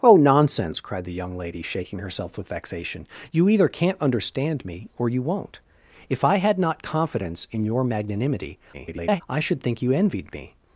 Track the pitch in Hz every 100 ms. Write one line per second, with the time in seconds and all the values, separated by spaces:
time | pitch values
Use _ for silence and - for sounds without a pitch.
0 | 247 190 143 139 151 - 85 78 - 98
1 | 90 90 90 90 87 85 - 98 - 95
2 | 95 - 87 - 95 85 - 87 85 -
3 | 78 - - 160 185 214 170 - 175 180
4 | 147 120 - - 151 151 - 87 - -
5 | 120 123 127 196 - - _ _ _ -
6 | - 131 139 190 202 185 170 - - 156
7 | 160 107 92 85 - 113 107 120 127 110
8 | 104 104 135 113 71 - - 71 - 85
9 | 85 190 - 131 - 143 127 117 123 139
10 | 196 98 80 78 76 _ _